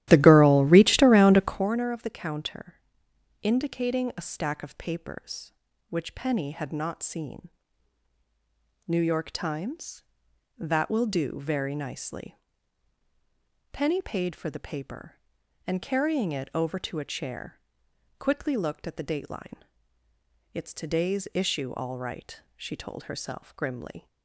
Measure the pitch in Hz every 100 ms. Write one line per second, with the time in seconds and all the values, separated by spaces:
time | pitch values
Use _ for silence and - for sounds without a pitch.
0 | - 160 156 156 147 143 139 180 214 -
1 | 262 214 196 196 - - 196 233 240 240
2 | 226 - 165 151 - 50 - _ _ _
3 | _ _ _ _ 202 247 277 - 247 254
4 | 254 - - - 151 147 147 - - 165
5 | - - - - - _ _ _ _ 165
6 | - - 254 233 143 156 143 151 160 -
7 | - 165 151 - - _ _ _ _ _
8 | _ _ _ _ _ _ _ _ - 170
9 | 165 160 160 - 165 151 202 330 - -
10 | _ _ _ _ _ - 156 156 - 220
11 | 233 185 143 - 143 147 139 143 135 135
12 | - - - _ _ _ _ _ _ _
13 | _ _ _ _ _ _ _ - 294 359
14 | - 196 180 - 165 - - 143 135 -
15 | - _ _ _ _ _ - 185 - 262
16 | 302 311 190 143 135 165 165 185 - 160
17 | 143 - 135 117 - _ _ _ _ _
18 | _ _ - 294 - 262 160 - - -
19 | 147 151 - - - - _ _ _ _
20 | _ _ _ _ _ 175 - - 156 160
21 | 175 202 - 180 190 - 131 - 127 127
22 | 123 - - - _ _ - - - -
23 | - 143 - 127 - - 139 123 - -
24 | _ _